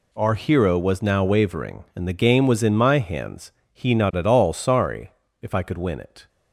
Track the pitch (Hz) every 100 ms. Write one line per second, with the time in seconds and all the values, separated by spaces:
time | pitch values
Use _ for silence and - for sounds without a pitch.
0 | _ - 107 107 - 147 98 90 92 92
1 | 104 98 95 104 104 82 53 50 - -
2 | 90 90 113 127 135 113 113 107 127 143
3 | 95 73 53 50 - _ _ _ 127 113
4 | 101 90 87 127 90 80 - 127 82 55
5 | - _ _ _ - 98 90 85 90 67
6 | - - - _ _